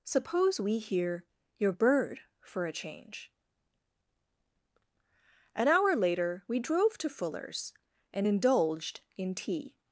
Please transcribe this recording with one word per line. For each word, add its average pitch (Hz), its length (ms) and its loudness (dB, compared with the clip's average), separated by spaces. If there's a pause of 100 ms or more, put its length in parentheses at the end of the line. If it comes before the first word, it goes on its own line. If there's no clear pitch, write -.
Suppose 370 560 0
we 214 200 -2
hear 175 460 -4 (320)
your 202 140 0
bird 220 520 2 (200)
for 175 260 -6
a 156 60 -8
change?" - 600 -14 (2250)
An 240 120 2
hour 370 300 4
later 175 500 0
we 240 140 -2
drove 349 380 2
to 320 100 -4
Fuller's - 640 -8 (400)
and 202 160 0
indulged 202 760 2 (160)
in 185 180 -4
tea. - 420 -6 (140)